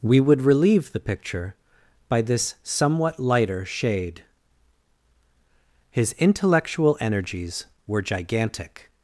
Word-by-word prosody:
We 125 Hz, +4 st, +5 dB
would 140 Hz, 0 st, +5 dB
relieve 150 Hz, +6 st, +4 dB
the -, -, -5 dB
picture 95 Hz, -2 st, -7 dB, 0.5 s
by 115 Hz, -, +2 dB
this 120 Hz, +1 st, -1 dB
somewhat 160 Hz, +2 st, 0 dB
lighter 115 Hz, -7 st, 0 dB
shade. 90 Hz, -6 st, -4 dB, 1.7 s
"His 115 Hz, -1 st, 0 dB
intellectual 165 Hz, -, +3 dB
energies 95 Hz, -5 st, -5 dB, 0.2 s
were 105 Hz, 0 st, -2 dB
gigantic. 100 Hz, 0 st, -5 dB
115 Hz, 100 wpm, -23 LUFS, 95-145 Hz, 1.7 s, We